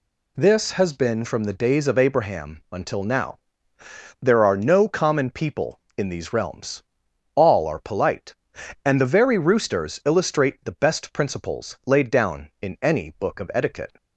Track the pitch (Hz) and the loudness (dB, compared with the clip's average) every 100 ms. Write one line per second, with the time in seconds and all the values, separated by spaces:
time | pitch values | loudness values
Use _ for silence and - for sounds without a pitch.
0 | _ _ _ - 170 220 - - 185 139 | _ _ _ 0 2 2 -2 -2 -2 0
1 | 123 113 117 120 104 98 120 143 139 120 | -2 -2 -4 -4 -4 -2 0 0 0 2
2 | 135 131 104 90 73 80 _ 90 98 104 | 2 0 -4 -10 -10 -16 _ -12 -8 -6
3 | 101 127 76 - _ _ _ _ - - | -2 -4 -4 -12 _ _ _ _ -20 -20
4 | - _ 127 117 104 98 113 185 208 - | -20 _ 4 6 6 4 4 4 2 0
5 | 156 151 131 - 156 - 67 - _ - | 0 0 -4 -4 -6 -4 -8 -10 _ -6
6 | 98 85 82 117 87 - - - _ _ | -4 -4 -4 -4 -4 -8 -14 -16 _ _
7 | _ _ _ - 160 107 78 76 - 107 | _ _ _ 4 4 4 0 -6 -6 -2
8 | 147 - - _ _ - - - 139 135 | 0 -2 -12 _ _ -18 -18 -4 0 2
9 | 127 180 262 220 151 220 - 95 76 - | 4 4 4 2 2 2 0 -4 -4 -4
10 | 143 170 170 - 131 - - 90 143 165 | 0 0 0 0 0 -2 -12 0 0 0
11 | - - 143 113 - 65 - - - 139 | -8 -4 -4 -4 -6 -8 -10 -12 2 2
12 | 127 131 101 71 73 _ 98 90 143 147 | 4 2 2 -4 -14 _ -10 -2 0 0
13 | 78 - 92 - 92 - 147 - - _ | -4 -6 -6 -4 -4 -2 -4 -6 -14 _
14 | _ | _